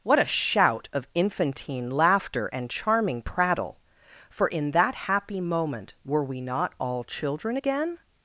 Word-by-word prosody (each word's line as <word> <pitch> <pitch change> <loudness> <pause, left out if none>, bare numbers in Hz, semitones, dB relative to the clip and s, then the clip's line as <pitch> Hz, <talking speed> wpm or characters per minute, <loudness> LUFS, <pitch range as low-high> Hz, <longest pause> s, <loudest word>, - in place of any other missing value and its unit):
What - - +6
a - - +5
shout 110 - +3
of 140 -2 -3
infantine 140 -8 -1
laughter 170 +8 +3
and 125 -1 -7
charming 215 - +1
prattle! 180 +6 0 0.5
for - - +1
in 145 -3 -3
that 175 - +4
happy 200 0 -2
moment 160 - -3
were 150 +2 0
we 135 -2 -7
not 125 0 -2
all 125 -1 -3
children 155 - -4
again? 280 +5 -2
160 Hz, 145 wpm, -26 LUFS, 130-200 Hz, 0.5 s, What